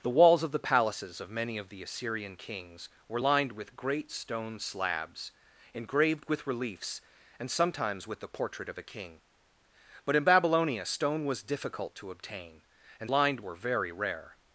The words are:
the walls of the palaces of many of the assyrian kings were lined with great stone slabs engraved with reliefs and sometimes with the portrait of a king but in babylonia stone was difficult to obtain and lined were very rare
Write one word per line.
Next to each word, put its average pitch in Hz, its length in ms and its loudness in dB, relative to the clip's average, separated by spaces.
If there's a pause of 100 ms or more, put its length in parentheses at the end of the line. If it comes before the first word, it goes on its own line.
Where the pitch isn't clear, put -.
the 120 60 2
walls 160 320 10
of 151 100 -2
the 143 80 -2
palaces 107 600 2
of 92 80 -10
many 113 300 -4
of 98 100 -10
the 98 140 -12
assyrian 107 520 -6
kings 87 540 -12 (180)
were 117 140 -2
lined 139 320 4
with 104 240 -10
great 143 340 -4
stone 113 480 -6
slabs 85 760 -4 (420)
engraved 151 540 0
with 151 180 -2
reliefs 120 560 -4 (360)
and 127 140 -6
sometimes 117 560 0
with 110 120 -8
the 101 80 -10
portrait - 420 -6
of 87 80 -10
a 90 100 -14
king 87 320 -14 (840)
but 143 100 4
in 147 80 4
babylonia 160 640 4
stone 151 400 0
was 135 180 -2
difficult 123 520 -6
to 98 140 -12
obtain 87 520 -12 (360)
and 113 140 -4
lined 139 340 2
were 90 140 -8
very 101 360 -2
rare 85 460 -4 (160)